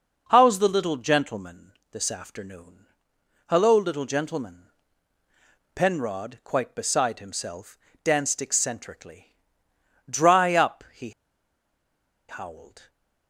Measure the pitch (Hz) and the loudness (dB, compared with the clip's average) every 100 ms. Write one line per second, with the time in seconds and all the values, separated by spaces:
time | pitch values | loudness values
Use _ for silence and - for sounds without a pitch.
0 | _ _ _ 233 254 190 202 190 175 143 | _ _ _ 6 6 4 0 0 -2 -4
1 | 113 147 135 107 90 87 90 _ _ 107 | 2 0 0 -10 -12 -18 -20 _ _ -8
2 | - 95 - - 95 90 85 92 _ _ | -8 -8 -12 -14 -14 -16 -20 -20 _ _
3 | _ _ _ _ _ 170 214 220 175 147 | _ _ _ _ _ 2 4 4 2 -6
4 | 131 139 151 165 107 87 92 _ _ _ | -4 -4 -4 -8 -10 -16 _ _ _ _
5 | _ _ _ _ _ _ _ - 185 170 | _ _ _ _ _ _ _ -2 0 0
6 | 117 95 113 - - 139 120 - - 151 | -6 -8 -12 -18 -4 -4 -2 -8 -2 0
7 | 123 110 101 - 104 87 - _ _ _ | -2 -4 -12 -10 -10 -14 -18 _ _ _
8 | - 147 139 - 135 - 135 117 - 87 | 0 0 0 -6 -2 -2 -2 -6 -14 -18
9 | 87 80 _ _ _ _ _ _ _ _ | -20 -20 _ _ _ _ _ _ _ _
10 | - 127 165 185 180 170 151 - - - | -12 4 6 6 4 2 0 -2 -20 -18
11 | 117 - _ _ _ _ _ _ _ _ | -18 -18 _ _ _ _ _ _ _ _
12 | _ _ _ - 92 80 - - - _ | _ _ _ -14 -14 -16 -20 -20 -20 _
13 | _ _ | _ _